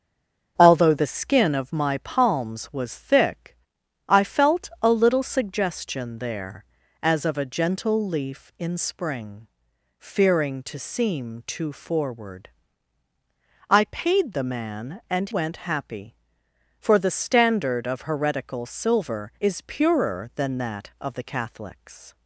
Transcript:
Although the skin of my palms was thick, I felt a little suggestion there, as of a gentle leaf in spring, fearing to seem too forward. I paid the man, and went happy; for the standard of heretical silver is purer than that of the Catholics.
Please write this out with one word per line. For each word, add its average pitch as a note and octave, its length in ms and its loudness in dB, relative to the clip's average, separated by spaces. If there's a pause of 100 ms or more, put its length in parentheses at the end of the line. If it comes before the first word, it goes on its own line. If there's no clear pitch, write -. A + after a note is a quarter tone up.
(580)
Although E3+ 360 10
the C#3+ 120 0
skin G3+ 480 0
of C3+ 180 -4
my C#3+ 260 0
palms C3+ 720 -2
was B2+ 240 -6
thick, - 580 0 (540)
I G3 160 6
felt D4 460 2 (100)
a A3+ 100 4
little A#3 320 4
suggestion F3+ 960 -4
there, G#2 480 -6 (380)
as D#3+ 240 2
of D3 100 -2
a C#3+ 80 -2
gentle F#3+ 640 -2
leaf C#3 500 -6
in F3 220 -6
spring, A#2 720 -8 (500)
fearing D3+ 640 2
to - 160 -10
seem C3 680 -4
too D#3 280 -6
forward. A#2 760 -6 (1200)
I G#3 220 6
paid F4 420 0
the C3+ 120 -2
man, A#2+ 560 -6 (100)
and F#3 180 -2
went F3 420 -4
happy; A2+ 460 -6 (640)
for G#3 180 4
the F#3 140 2
standard F#3 720 2
of B2 160 -4
heretical C#3+ 640 -4
silver C#3 720 -2
is G3+ 280 -2
purer C#3+ 680 0
than C3+ 240 -2
that A2 320 -6 (100)
of C#3 180 -6
the B2 80 -6
Catholics. - 920 -10 (120)